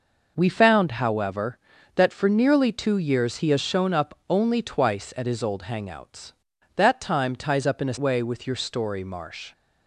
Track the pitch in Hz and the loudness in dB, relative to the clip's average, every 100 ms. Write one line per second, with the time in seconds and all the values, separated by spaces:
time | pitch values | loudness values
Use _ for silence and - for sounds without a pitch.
0 | _ _ _ - 180 - 226 214 170 117 | _ _ _ 0 0 6 6 6 2 0
1 | 120 107 98 98 110 - _ _ _ - | -2 0 -2 -4 -6 -8 _ _ _ 2
2 | 185 - 196 208 254 294 254 - 214 202 | 2 2 2 4 4 4 2 0 -2 0
3 | 151 131 120 - 160 143 - 185 185 165 | 2 2 0 -2 0 0 0 -2 0 0
4 | 139 - _ 185 226 240 226 - 123 101 | -2 -8 _ 0 2 -2 -4 0 0 0
5 | - - 123 117 117 98 104 113 101 76 | -8 -6 -6 -2 -4 -4 -6 -8 -8 -14
6 | 62 - - _ _ _ _ - 214 254 | -18 -20 -20 _ _ _ _ 2 2 2
7 | - 156 127 127 151 139 139 131 135 120 | -4 -2 -2 -4 -2 0 0 -2 -4 -2
8 | 139 123 117 120 - 127 - 127 107 98 | -2 0 -2 -6 -6 -6 -6 -4 -4 -6
9 | 95 90 82 - - _ _ _ | -8 -10 -12 -16 -18 _ _ _